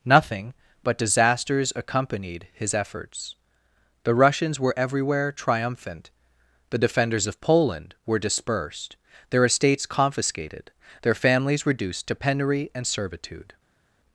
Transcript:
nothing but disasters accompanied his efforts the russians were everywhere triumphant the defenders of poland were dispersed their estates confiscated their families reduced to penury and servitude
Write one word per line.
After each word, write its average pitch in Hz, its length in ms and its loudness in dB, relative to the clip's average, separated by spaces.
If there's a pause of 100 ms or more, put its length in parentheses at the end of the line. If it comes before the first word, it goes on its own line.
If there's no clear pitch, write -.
nothing 123 500 2 (280)
but 120 140 0
disasters 123 760 2
accompanied 98 800 -4
his 104 180 -4
efforts - 640 -8 (680)
the 117 120 2
russians 139 440 4
were 131 160 0
everywhere 139 560 -2
triumphant 117 800 -4 (600)
the 123 100 -2
defenders 113 480 0
of - 140 -8
poland 117 540 2 (120)
were 110 120 0
dispersed - 760 -6 (360)
their 123 140 6
estates 139 400 2
confiscated - 840 -2 (300)
their 113 140 2
families 135 500 2
reduced 110 440 -2
to - 60 -2
penury 139 600 -2
and 123 120 -6
servitude - 680 -8 (600)